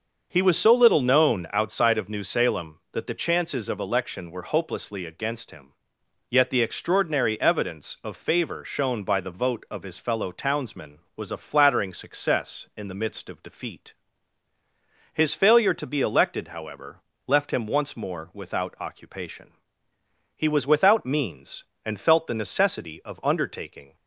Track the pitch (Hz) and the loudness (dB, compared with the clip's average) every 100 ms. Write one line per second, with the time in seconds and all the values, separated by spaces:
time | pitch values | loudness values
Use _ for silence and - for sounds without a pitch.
0 | _ _ _ 180 190 170 220 240 240 170 | _ _ _ 2 4 6 6 8 8 6
1 | 127 143 156 101 87 104 110 - 117 110 | 6 6 6 2 0 -2 -2 2 4 4
2 | 95 104 98 120 123 101 82 80 _ 120 | 0 -6 -2 0 2 0 -6 -14 _ -6
3 | 107 113 - 175 165 131 104 101 98 120 | -6 -6 0 0 0 -4 -4 -4 0 -2
4 | - - 85 90 - 160 165 107 - 101 | -2 -10 -10 -10 0 0 0 -8 -6 -8
5 | 85 82 110 117 - 76 67 _ _ _ | -8 -6 -6 -6 -12 -16 -20 _ _ _
6 | _ _ _ 127 127 127 113 - - 190 | _ _ _ 2 2 0 -2 -2 0 0
7 | 175 147 120 107 147 170 98 80 - - | 2 0 0 2 0 0 -4 -6 -14 -10
8 | 110 - - 175 143 78 71 - 135 117 | -10 -6 -2 -2 -2 -6 -6 -2 -2 -2
9 | 101 98 90 87 127 120 - 104 98 - | 0 0 -2 -2 -2 -2 -8 -10 -8 -8
10 | - 113 98 - 139 147 127 95 76 76 | -4 -2 -4 -4 -2 -2 -4 -10 -14 -18
11 | _ - 98 95 - 147 143 120 98 92 | _ -10 -8 -8 -2 4 4 4 -4 -8
12 | - - - 117 - - - - 104 95 | -12 -6 0 0 0 -10 -10 -10 -8 -4
13 | 110 - - 85 87 - 123 90 - _ | -4 -4 -12 -14 -16 -12 -12 -12 -20 _
14 | _ _ _ _ _ _ _ _ _ _ | _ _ _ _ _ _ _ _ _ _
15 | _ - 156 - 196 233 208 165 135 143 | _ -2 -2 4 6 6 4 -2 -4 -2
16 | 117 123 185 110 90 82 78 69 69 87 | 2 2 2 -2 -6 -10 -10 -12 -14 -16
17 | _ _ - 143 - 131 107 139 139 - | _ _ 0 0 2 -4 0 -2 -2 -8
18 | 101 85 82 101 92 98 92 - 85 - | -6 -6 -10 -12 -6 -4 -4 -6 -10 -10
19 | - 98 87 - - _ _ _ _ _ | -14 -10 -10 -12 -18 _ _ _ _ _
20 | _ _ _ _ 156 147 123 151 190 220 | _ _ _ _ 0 2 2 6 6 4
21 | 131 151 110 71 - - _ _ 110 107 | 2 -2 -2 -6 -14 -16 _ _ -6 -2
22 | - 160 - 113 104 - 190 - 87 78 | 4 4 4 -4 -2 0 0 0 -10 -14
23 | 110 95 135 165 123 - 78 - 69 _ | -14 -4 -2 0 -2 -6 -12 -14 -20 _